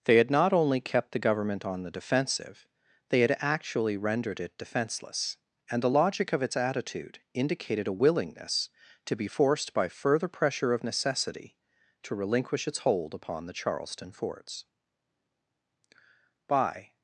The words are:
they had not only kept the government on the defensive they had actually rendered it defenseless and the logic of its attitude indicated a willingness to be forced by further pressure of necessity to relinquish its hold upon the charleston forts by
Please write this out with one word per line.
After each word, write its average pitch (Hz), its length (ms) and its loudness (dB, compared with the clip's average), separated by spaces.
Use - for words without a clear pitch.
they 117 120 8
had 117 140 6
not 165 220 4
only 143 280 4
kept - 300 -2
the - 140 -4
government 104 400 0
on 92 180 -4
the 87 80 -8
defensive - 760 -4
they 127 100 4
had 120 200 4
actually 120 580 -2
rendered 107 420 -2
it 87 180 -8
defenseless - 800 -6
and 120 140 0
the 127 120 2
logic 180 380 2
of 139 100 0
its 123 140 -2
attitude 123 640 -4
indicated 123 520 0
a 95 120 -2
willingness - 760 0
to - 100 -2
be 104 120 -4
forced 143 480 2
by 95 140 2
further 151 400 0
pressure 135 460 0
of 117 100 -2
necessity - 760 -4
to - 120 -6
relinquish 120 520 -2
its 151 120 -6
hold 87 340 0
upon 82 320 -8
the 87 80 -10
charleston 87 580 -6
forts - 540 -8
by 110 440 0